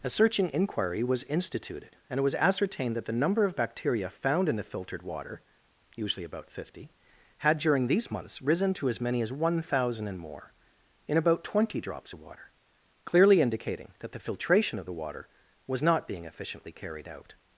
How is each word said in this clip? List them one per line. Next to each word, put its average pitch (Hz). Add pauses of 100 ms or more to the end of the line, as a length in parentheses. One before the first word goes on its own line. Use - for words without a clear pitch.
A 135
searching 214
inquiry 110
was 127
instituted, - (140)
and 127
it 139
was 139
ascertained 156
that 113
the 113
number 185
of 185
bacteria 117
found 160
in 123
the 101
filtered 92
water, 87 (540)
usually 101
about 80
fifty, - (480)
had 151
during 143
these 175
months -
risen 175
to 135
as 113
many 123
as 110
one 165
thousand 123
and 95
more 78 (540)
in 151
about 165
twenty -
drops -
of 82
water, 78 (520)
clearly 190
indicating 110
that -
the -
filtration 131
of 87
the 90
water 76 (400)
was 131
not 160
being 90
efficiently 82
carried 80
out. 73 (240)